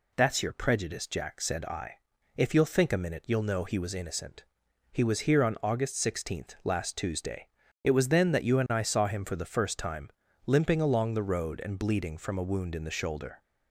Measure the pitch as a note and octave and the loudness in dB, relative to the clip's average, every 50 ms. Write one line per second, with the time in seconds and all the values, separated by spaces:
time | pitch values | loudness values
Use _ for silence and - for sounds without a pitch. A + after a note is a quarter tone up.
0 | _ _ _ - B2 C3+ - - - D#2+ - - - - A#2+ G#2+ F2+ D#2 - - | _ _ _ 4 4 4 4 0 -4 -4 -6 -2 2 2 2 2 0 -6 -6 -8
1 | - - - E2 D2+ D#2 - - - - - E2 - - E2 D#2 C2 - - _ | -8 -6 -4 -6 -6 -6 -8 -8 -6 -4 -4 -4 -4 -6 -8 -8 -8 -10 -14 _
2 | _ _ _ _ _ _ _ - C3 - - D#3 D#3 - - - F3+ - - F#2 | _ _ _ _ _ _ _ 0 0 4 4 4 4 4 4 2 4 4 2 -2
3 | F2 E2+ E2 - _ - A2+ A2 G#2+ G#2 G2 F2+ F2+ - A2 G2 F2 F2+ F#2+ F#2 | -2 -4 -6 -8 _ 0 0 0 2 0 0 -2 -2 0 -2 -2 -2 -2 -4 -6
4 | F2+ D#2+ - - - - - - - _ _ _ _ _ _ _ _ _ - - | -6 -6 -8 -8 -8 -10 -14 -20 -20 _ _ _ _ _ _ _ _ _ 0 0
5 | B2 A2+ G#2+ - - - D3+ D3 B2+ A2+ G#2+ - - G#2+ A#2 B2 C3+ C3 - - | 2 2 2 0 2 4 4 6 4 2 0 -2 -2 -2 0 0 -2 -4 -2 -2
6 | - A2+ - - - - G2 D#2 A#1 - - - - - F#2 E2+ - - - - | -2 -2 -2 -4 -6 -6 -6 -6 -8 -14 -20 -6 -2 -2 -2 -2 -2 -6 -6 -4
7 | - F2+ D#2 - - - A#1 - - _ _ _ _ _ _ _ - C3+ C3 C3 | -4 -2 -4 -4 -6 -8 -10 -10 -14 _ _ _ _ _ _ _ 2 4 4 4
8 | C3 B2+ D#3 E3+ F#3 F3+ D#3 G#2+ - A#2 B2+ C3+ B2+ - A#2 A2+ G#2+ - - A2+ | 4 4 4 4 4 4 2 2 2 2 2 2 2 2 0 0 0 0 2 2
9 | G#2 G2 A2 G2+ G2 - G2 E2+ E2+ - - A#2+ G#2 F#2 - - - F2 D#2 D#2 | 2 2 0 -4 -4 -4 -4 -4 -4 -2 0 0 0 0 -2 -4 -4 -6 -6 -6
10 | D2 - _ _ _ _ _ _ - - B2+ D3 D#3+ - E3+ D#3 D#3 D3 B2+ A2+ | -10 -14 _ _ _ _ _ _ -2 2 2 4 4 4 2 2 4 2 4 2
11 | A2+ A2+ A2+ A2 G#2 F#2+ F#2 F2 E2 D#2+ D2+ - - G#2 G2+ F#2+ G#2 G#2 A2 G2+ | 2 2 0 -2 0 0 0 0 0 -4 -6 -6 -6 -6 -4 -2 0 2 2 0
12 | F2 E2 D#2 D#2+ - - G2 F#2 F2+ F2+ G2 G2 F#2 F2 E2+ D#2+ D#2+ D#2 - - | 0 -4 -8 -8 -6 -4 -4 -2 -2 0 -2 -2 -2 -4 -4 -4 -6 -6 -4 -4
13 | - E2 D#2 D2 - - - - _ _ _ _ _ _ | -4 -4 -4 -4 -8 -10 -12 -16 _ _ _ _ _ _